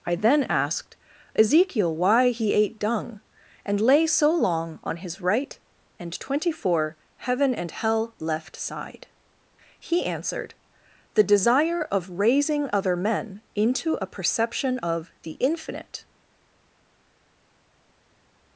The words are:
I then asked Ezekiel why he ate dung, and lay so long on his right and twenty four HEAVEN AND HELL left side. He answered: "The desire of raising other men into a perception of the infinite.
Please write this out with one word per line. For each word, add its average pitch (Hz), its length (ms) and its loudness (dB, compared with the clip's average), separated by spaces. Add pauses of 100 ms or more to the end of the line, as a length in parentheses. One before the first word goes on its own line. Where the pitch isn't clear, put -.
I 175 100 0
then 247 280 2
asked - 540 -4 (380)
Ezekiel 220 600 4
why 220 360 4
he 226 220 0
ate 208 260 2
dung, 202 420 -4 (420)
and 202 160 -2
lay 277 280 4
so 311 260 2
long 165 500 -2
on 165 140 -4
his 170 240 -10
right 208 380 -2 (400)
and 175 200 -8
twenty 294 460 -4
four 160 320 0 (200)
HEAVEN 254 360 0
AND 170 160 -4
HELL 226 480 -2
left 160 380 -4
side. - 540 -12 (680)
He 339 240 0
answered: - 520 -6 (580)
"The 214 160 4
desire 262 540 4
of 185 260 -2
raising 277 640 0
other 190 220 0
men 185 480 -4 (100)
into 254 480 0
a - 80 -6
perception 233 680 -4
of 170 340 -4 (120)
the 160 100 -8
infinite. - 720 -4 (2500)